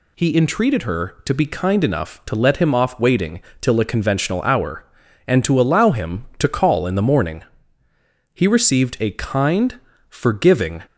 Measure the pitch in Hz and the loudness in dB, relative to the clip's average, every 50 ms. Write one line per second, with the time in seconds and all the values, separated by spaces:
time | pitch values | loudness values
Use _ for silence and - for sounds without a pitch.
0 | _ _ _ - 170 170 160 165 160 - - - 220 277 269 202 117 95 85 82 | _ _ _ -2 -2 2 2 2 2 2 0 -2 0 0 0 0 -2 -2 -4 -4
1 | 87 92 - - - - 131 139 156 147 - - - 185 202 208 165 113 82 78 | -4 -6 -10 -12 -4 -4 0 0 -2 -4 -4 -4 0 0 2 2 0 0 -2 -4
2 | 78 - - - _ - 120 110 120 127 - - 180 156 135 123 127 127 - - | -6 -10 -14 -18 _ -6 -2 2 2 2 2 2 0 2 2 2 0 0 -2 0
3 | 110 127 131 104 92 76 82 92 - - - - - 131 117 113 110 - - 113 | 2 2 2 0 -2 -6 -10 -14 -18 -20 -18 -4 0 0 2 2 0 0 0 0
4 | 98 107 98 95 - - 95 90 - 120 135 113 82 73 69 - _ _ _ _ | 0 0 -2 -2 -2 -4 -4 -4 0 0 0 0 -2 -4 -8 -12 _ _ _ _
5 | _ _ _ _ _ - 123 131 123 - 135 127 123 127 160 202 233 220 143 113 | _ _ _ _ _ 0 0 0 2 2 2 2 2 2 2 2 2 2 2 0
6 | 85 82 87 107 - - - - - 139 - - - 180 123 82 85 90 92 101 | -4 -6 -8 -8 -10 -14 -6 -4 -4 -2 0 0 0 2 2 0 -2 -2 -2 0
7 | 104 127 147 139 95 82 80 80 - - _ _ _ _ _ _ _ _ _ _ | 2 2 2 2 0 -2 -6 -12 -16 -20 _ _ _ _ _ _ _ _ _ _
8 | _ _ _ _ _ _ _ - 175 196 220 233 240 - 135 127 131 123 - - | _ _ _ _ _ _ _ 0 0 2 2 2 2 2 2 0 0 -2 -2 -4
9 | 113 107 - - - - - 135 139 147 170 202 240 254 - - _ _ _ _ | -6 -6 -4 -8 -10 -4 -2 0 0 0 0 0 -2 -2 -4 -10 _ _ _ _
10 | _ _ - - - 120 107 101 - 180 185 123 90 80 85 82 - _ _ | _ _ -20 0 0 0 0 4 4 4 4 4 2 -6 -6 -12 -16 _ _